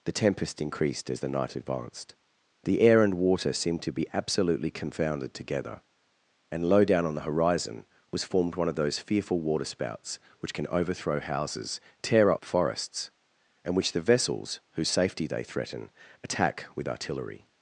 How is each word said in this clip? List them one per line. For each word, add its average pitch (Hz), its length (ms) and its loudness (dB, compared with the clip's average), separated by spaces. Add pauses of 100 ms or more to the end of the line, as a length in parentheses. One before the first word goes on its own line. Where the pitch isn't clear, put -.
The - 60 0
tempest - 500 0
increased 73 500 -2
as 65 100 -4
the 67 80 -4
night 67 300 -2
advanced, 64 580 -8 (480)
the 92 180 2
air 113 220 8
and 98 140 4
water 90 360 2
seemed 85 300 -2
to 78 100 -4
be 69 220 -2
absolutely 85 560 0
confounded 76 640 -4
together, - 480 -6 (720)
and 85 180 -2
low 101 140 8
down 90 200 4
on 78 120 -2
the 76 100 -8
horizon 78 580 0 (280)
was 90 120 -4
formed 87 300 2
one 85 140 0
of 76 80 -2
those 76 240 0
fearful 95 400 0
waterspouts 69 800 -4 (180)
which - 160 -10
can 73 140 -4
overthrow 87 520 -2
houses, 71 600 -6 (240)
tear 107 260 6
up - 140 2
forests, - 680 -2 (560)
and 90 100 -2
which 92 160 0
the 87 80 -2
vessels 82 600 0 (140)
whose 80 140 -2
safety 90 380 0
they 62 160 -4
threaten 57 480 -8 (320)
attack - 440 -2 (100)
with 69 120 -4
artillery. 62 600 -8 (140)